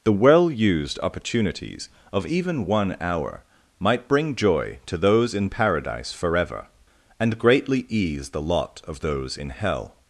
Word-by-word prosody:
The 105 -1 +3
well 165 +5 +9
used 100 - 0
opportunities 105 -9 -3 0.2
of 100 0 -2
even 170 - -2
one 100 -1 0
hour 85 0 -4 0.4
might 120 +1 +1
bring 140 +1 +2
joy - - +1
to - - -5
those 110 +4 +4
in 100 -1 -1
paradise 95 - -1
forever, 85 0 -2 0.5
and 115 0 0
greatly 125 +2 +4
ease 80 -11 -2
the - - -6
lot 85 +3 -3
of - - -11
those 70 -5 -4
in 70 -2 -10
hell. 65 - -4
105 Hz, 150 wpm, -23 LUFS, 85-125 Hz, 0.5 s, well